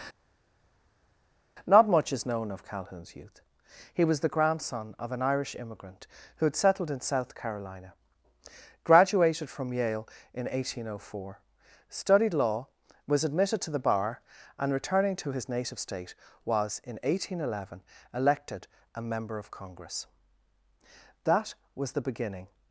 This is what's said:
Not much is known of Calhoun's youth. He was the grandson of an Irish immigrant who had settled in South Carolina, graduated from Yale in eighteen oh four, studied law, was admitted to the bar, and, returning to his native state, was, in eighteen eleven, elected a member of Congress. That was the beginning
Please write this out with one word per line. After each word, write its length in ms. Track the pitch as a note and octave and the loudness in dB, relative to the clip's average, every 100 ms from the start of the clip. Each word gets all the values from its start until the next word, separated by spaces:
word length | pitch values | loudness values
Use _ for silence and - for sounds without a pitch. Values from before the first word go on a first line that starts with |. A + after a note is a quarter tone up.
| - _ _ _ _ _ _ _ _ _ _ _ _ _ _ - | -18 _ _ _ _ _ _ _ _ _ _ _ _ _ _ -14
Not 240 | - G3 G#3+ | 6 6 8
much 240 | E3+ - | 4 2
is 140 | B2 B2+ | -4 -2
known 240 | A#2 A2 | -2 -4
of 140 | G2 | -8
Calhoun's 500 | - G2+ F#2 F2+ F#2 | -8 -8 -8 -12 -14
youth. 260 | - G#2 - _ _ _ - - | -16 -18 -20 _ _ _ -20 -8
He 120 | - | 0
was 160 | E3 D3+ | 2 2
the 120 | D#3 | 0
grandson 640 | D#3+ D#3 D#3+ - A#2+ A2 - | 2 2 2 -4 -8 -8 -8
of 120 | A#2 | -6
an 120 | B2 | -2
Irish 320 | C3 C#3 C#3 | 0 0 -2
immigrant 520 | - A#2 G#2+ F#2+ F#2+ - - - _ | -8 -12 -12 -14 -16 -20 -20 -20 _
who 80 | |
had 120 | D#3 - | 0 4
settled 340 | G3 F#3+ D#3+ | 4 4 -4
in 100 | C3 | -4
South 340 | - C3+ B2 | -2 -2 -2
Carolina, 600 | - A#2 G#2 G2 F#2+ F#2 _ _ _ _ _ - - - _ | -6 -6 -6 -8 -12 -16 _ _ _ _ _ -20 -20 -20 _
graduated 680 | - E3 F#3+ G3+ E3 D#3 C#3 | 8 8 8 6 4 2 -8
from 240 | - B2+ | -6 -4
Yale 340 | B2 A#2 A2 A2 - - | 0 0 -2 -6 -20 -12
in 140 | - A#2+ | -6 -4
eighteen 400 | C3 B2+ B2 A2+ | -4 -4 -6 -8
oh 120 | G#2 | -8
four, 420 | - G2+ F#2+ F#2+ _ _ _ - _ | -8 -10 -10 -12 _ _ _ -20 _
studied 440 | - - G3+ A3 | -8 4 6 6
law, 340 | E3 A#2 G#2+ C3+ _ _ - - | 2 2 0 -6 _ _ -20 0
was 160 | C#3+ | 2
admitted 380 | D3 D#3 G3 G#3+ | 2 2 0 0
to 100 | - | -2
the 140 | C#3+ | 0
bar, 360 | B2 G2+ G#2 B2 _ - - - | 2 2 0 -6 _ -20 -20 -4
and, 140 | C#3 | -2
returning 420 | C3+ - F#3+ G3 | -2 0 0 0
to 160 | F#3 D3 | -2 -4
his 180 | C3 - | -6 -4
native 300 | B2 B2+ B2 | -4 -4 -8
state, 360 | - F#2+ F2+ - - _ | -8 -8 -10 -16 -20 _
was, 360 | - A2 G#2+ - | 0 0 0 -4
in 160 | - A2 | -10 -4
eighteen 380 | C3+ F#3 - F3 | -2 -2 -2 -4
eleven, 400 | C#3 G#2 G2 F#2+ _ - - | -4 -4 -8 -14 _ -20 -10
elected 540 | B2 C3+ C#3+ - G2 - _ _ | 0 2 2 -4 -12 -12 _ _
a 60 | - | -10
member 380 | A#2 A2+ A2 G#2+ | -6 -6 -4 -8
of 120 | G2+ | -8
Congress. 560 | - F#2+ F#2 E2 - - _ _ _ _ _ _ _ _ - - _ | -14 -14 -14 -12 -12 -12 _ _ _ _ _ _ _ _ -20 -20 _
That 300 | - F#3 G#3 - _ | 2 2 2 -14 _
was 180 | - C3+ | -8 -4
the 80 | D3 | -2
beginning 480 | C3 A#2 A2+ F#2 F#2+ _ _ | -4 -4 -6 -8 -14 _ _